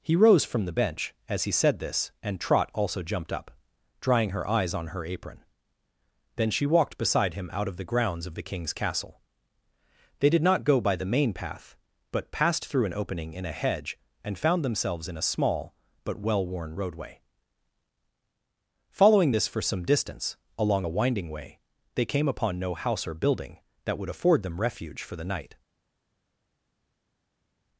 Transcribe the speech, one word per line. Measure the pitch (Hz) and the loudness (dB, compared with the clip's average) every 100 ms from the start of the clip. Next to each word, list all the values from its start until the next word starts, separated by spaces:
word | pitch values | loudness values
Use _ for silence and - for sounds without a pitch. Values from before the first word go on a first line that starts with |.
He | - | 2
rose | 165 220 175 | 6 8 8
from | - 117 | 6 0
the | 90 | 0
bench | 82 104 80 - _ - | 0 0 -2 -8 _ -4
as | 101 | -2
he | - | 0
said | - 156 101 | 2 2 2
this | 78 - - _ | -4 -4 -6 _
and | 107 95 | -6 -6
Trot | - 127 - | 2 2 2
also | - 104 98 | -2 -2 -2
jumped | 82 95 82 | -4 -4 -2
up, | 82 - - _ _ _ _ | -6 -8 -20 _ _ _ _
drying | - 120 107 | 2 2 2
her | 92 - | -2 0
eyes | 110 92 | 0 0
on | 90 80 | -2 -4
her | 90 | -6
apron. | 82 92 - - _ _ _ _ _ _ _ _ _ - | -6 -6 -8 -14 _ _ _ _ _ _ _ _ _ -2
Then | 110 | 0
she | - | 2
walked | 143 165 147 - | 4 4 2 -2
beside | 110 131 98 | 0 2 2
him | 85 90 | -2 -6
out | 98 107 | -4 -4
of | 87 | -4
the | |
grounds | 90 120 110 85 | -2 0 0 -2
of | 85 | -6
the | 90 | -8
King's | - 90 82 | -8 -6 -6
castle. | - 95 - - - _ _ _ _ _ _ _ _ _ _ | -4 -2 -4 -8 -16 _ _ _ _ _ _ _ _ _ _
They | 147 | 2
did | 160 | 4
not | 170 180 | 4 2
go | 120 135 | 4 2
by | 104 | 2
the | 92 | 0
main | 92 123 135 | 0 2 0
path, | - 78 - - - _ _ _ | -2 -8 -8 -14 -20 _ _ _
but | 113 - | -6 -6
passed | - 160 160 | -2 0 0
through | - 139 | -2 0
an | 101 | 0
opening | 98 98 87 80 | -2 -4 -4 -6
in | 85 | -6
a | 87 | -6
hedge | - 135 82 73 - _ _ | -2 -2 -2 -6 -14 _ _
and | 110 98 | -8 -2
found | 156 175 | 0 0
themselves | 139 110 101 85 80 | -2 -2 -4 -4 -6
in | 82 | -6
a | - | -4
small | - 131 80 80 _ _ _ | 0 0 -2 -6 _ _ _
but | - - | -8 -4
well | 104 104 | 0 0
worn | 90 90 80 | 0 -4 -6
roadway. | 80 95 80 60 - _ _ _ _ _ _ _ _ _ _ _ _ _ _ _ _ _ | -4 -6 -6 -12 -14 _ _ _ _ _ _ _ _ _ _ _ _ _ _ _ _ _
Following | - 208 208 165 | 6 8 8 6
this | 110 - | 2 0
for | 113 | -2
some | - 92 | -2 -4
distance, | 87 143 - - - - _ - | 2 2 0 -8 -10 -10 _ -2
along | 104 98 | 2 2
a | 87 | 0
winding | 87 123 110 85 | 0 0 0 -4
way, | 76 - - _ _ _ | -8 -10 -18 _ _ _
they | - | -2
came | 120 143 151 | 0 2 0
upon | 123 107 90 | 0 -2 0
no | 92 | -2
house | 85 123 110 - | -2 -2 -2 -4
or | |
building | 80 143 104 67 - _ _ - | 0 0 0 -4 -14 _ _ -6
that | 87 | -4
would | 90 | -4
afford | 85 180 147 | 0 2 2
them | 92 85 | 2 -2
refuge | 117 - 80 67 | -2 -2 -10 -10
for | - 82 | -10 -8
the | |
night. | 85 90 - - _ _ _ _ _ _ _ _ _ _ _ _ _ _ _ _ _ _ _ _ _ | -4 -6 -8 -20 _ _ _ _ _ _ _ _ _ _ _ _ _ _ _ _ _ _ _ _ _